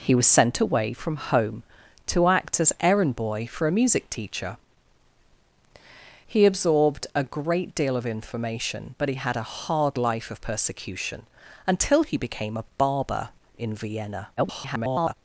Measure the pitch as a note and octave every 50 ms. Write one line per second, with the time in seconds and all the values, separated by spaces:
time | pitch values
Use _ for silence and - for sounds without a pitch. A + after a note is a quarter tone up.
0 | - - C3 B2 B2 - - - A#2+ A#2+ - - A3+ F#3+ C#3+ A#2 A2 A2 B2 -
1 | - E3 D#3 C#3 - - - B2 A2 G#2+ A2 A2+ - _ - - - - _ _
2 | _ - - F3 F3 F3+ F#3 - - - - - E3 - - - - F3 G3 G#3
3 | F#3+ C#3+ A#2+ - A2+ G#2+ G#2+ G#2+ A#2 A#2 - - D#3+ D#3 E3+ G#3+ B3 B3 - -
4 | - _ - - G#2+ - - - F#2+ F2+ - - _ _ _ _ _ _ _ _
5 | _ _ _ _ _ _ _ _ _ _ _ _ _ _ _ - _ - - -
6 | - - - - _ - - A3 G3+ G3+ G3 - - F3 D#3 D3 D3+ D3+ D3 -
7 | - - _ D3 C3+ - - D#3 C#3+ E3 E3+ F3+ F3+ - - - D3 C3+ B2+ B2
8 | A#2 A#2+ A2 A2 A2 - - A#2 A#2 A2+ A2+ A2+ - - - G#2+ G#2+ A#2 C3 _
9 | D3 C#3 C3 C3 - B2 A#2+ A#2 A2+ - - - - - E3 D#3 D3+ C#3+ - B2
10 | A#2+ A#2 A2+ A2+ - - A2 - - - A2 - - - - - - - F2+ -
11 | - - - - - _ _ - - - - - - - F#3 - - - C#4+ D#4
12 | D#4 - - - C#3 - - - A2 G#2+ A2 A2+ A2 - _ - C3+ C#3 C#3 C#3
13 | C3 - G#2 G#2 - - - _ _ _ _ - A#2 A2 G#2+ G#2 - G#2+ G#2+ G#2+
14 | G#2+ G#2 G2+ F2+ E2+ - _ - - F#2 - - - C3+ C#3+ B2 A#2 B2+ C3 C3
15 | C3+ C3 - _